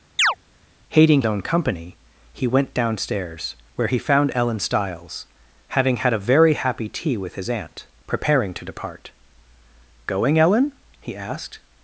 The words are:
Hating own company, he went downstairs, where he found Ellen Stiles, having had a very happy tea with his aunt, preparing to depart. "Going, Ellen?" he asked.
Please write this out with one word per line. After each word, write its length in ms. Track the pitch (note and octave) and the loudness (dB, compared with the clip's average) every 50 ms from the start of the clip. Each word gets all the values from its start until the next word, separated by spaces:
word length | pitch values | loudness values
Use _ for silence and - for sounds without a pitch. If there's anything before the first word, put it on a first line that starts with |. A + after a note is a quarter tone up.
| _ _ _ - - - B5 _ _ _ _ _ _ _ _ _ - _ | _ _ _ -2 0 0 0 _ _ _ _ _ _ _ _ _ -20 _
Hating 320 | - D#3+ D#3+ D3+ D3+ C#3 A2+ | 4 6 6 6 6 4 2
own 160 | A2 G#2+ G2+ | 0 -2 -2
company, 560 | F#2 - - F3 D#3+ C#3 G2 E2 E2 F2 - _ _ _ _ _ - - | -2 -2 -2 0 0 -2 -4 -4 -10 -14 -16 _ _ _ _ _ -20 -20
he 140 | - - C3 | -8 -4 -2
went 280 | A#2+ A#2+ C3+ C#3 - - | 2 2 2 0 2 -2
downstairs, 800 | B2+ A#2 A2+ A2 - - - A2+ G2+ F#2 E2+ E2 E2+ - - - - - _ _ | -2 0 0 -2 -4 -4 -4 -4 -4 -4 -6 -10 -10 -10 -12 -12 -14 -20 _ _
where 120 | - A#2 G#2+ | -4 -2 0
he 100 | C3 A2+ | 0 -2
found 340 | - - C#3+ C#3+ D3 C#3 - | 0 2 2 2 2 2 0
Ellen 260 | B2+ A#2+ A#2+ A2+ G#2 | 0 0 0 0 -2
Stiles, 680 | - - - A2 G2+ F#2+ F2 E2 E2+ E2+ - - - _ _ _ _ _ _ _ _ _ | -2 -2 0 0 0 -2 -6 -10 -12 -14 -16 -16 -16 _ _ _ _ _ _ _ _ _
having 300 | - C3+ B2+ C3 B2 A2 | 0 0 2 2 0 2
had 160 | - B2+ A#2 | 2 0 0
a 40 | G#2 | 2
very 360 | G2 A2 C3 D#3 E3 D#3+ D3 | 2 2 4 6 6 4 4
happy 340 | - - C3 B2 - A2+ G2+ | 2 0 -4 -2 -2 -6 -8
tea 280 | - - - D#3+ B2 | -8 -4 -2 -2 -2
with 180 | G#2 F#2+ F2 - | -2 -4 -6 -6
his 160 | G2+ F#2+ A2 | -6 -4 -4
aunt, 360 | A#2+ G#2+ E2 D#2 _ - - _ _ - _ | -4 -4 -6 -10 _ -20 -20 _ _ -20 _
preparing 480 | - - - - - D3+ C3+ G#2+ F#2 F2 | -6 -6 -2 0 2 2 2 2 0 -6
to 100 | - - | -8 -10
depart. 460 | - - - - F2+ E2 - _ - _ _ - _ _ - - _ - _ _ _ _ - - _ _ - _ | -10 -10 -8 -10 -10 -10 -12 _ -20 _ _ -20 _ _ -20 -20 _ -20 _ _ _ _ -20 -20 _ _ -14 _
"Going, 320 | - F#2+ F#2+ A2 C3+ D#3 D#3+ | -2 0 0 2 2 4 6
Ellen?" 340 | D#3+ F3 G3+ A#3 C4+ D4 - _ _ _ - _ | 6 6 6 4 2 0 -2 _ _ _ -20 _
he 160 | - A#2+ F#2+ | -10 -10 -10
asked. 420 | G2+ G2 G2+ C3 D#3+ - - - - _ _ _ _ | -8 -8 -8 -8 -8 -8 -14 -16 -20 _ _ _ _